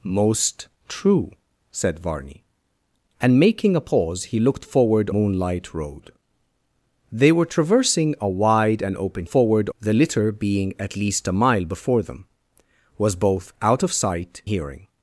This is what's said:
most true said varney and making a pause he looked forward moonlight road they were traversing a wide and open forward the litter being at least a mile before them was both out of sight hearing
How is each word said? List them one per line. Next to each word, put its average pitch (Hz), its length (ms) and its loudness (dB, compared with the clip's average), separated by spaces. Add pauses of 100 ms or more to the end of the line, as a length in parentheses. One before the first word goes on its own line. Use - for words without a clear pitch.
most 104 640 -2 (200)
true 190 440 0 (400)
said 82 280 -4
varney 76 440 -8 (760)
and 127 200 4
making 202 360 2
a 160 60 0
pause 90 440 -2
he 113 140 -4
looked 123 260 0
forward 110 480 2
moonlight 92 600 -2
road 73 380 -10 (1000)
they 131 220 4
were 170 140 2
traversing 165 760 0
a 104 80 -2
wide 110 540 2
and 98 140 -4
open 92 300 -6
forward 107 540 2
the 107 160 -2
litter 110 360 2
being 101 480 -2
at 98 160 -8
least 101 320 -4
a 95 60 -2
mile 107 320 2
before 101 380 -2
them - 240 -14 (720)
was 104 160 0
both 95 360 0 (120)
out 113 180 2
of 180 100 -2
sight 90 540 -6
hearing 80 420 -6 (160)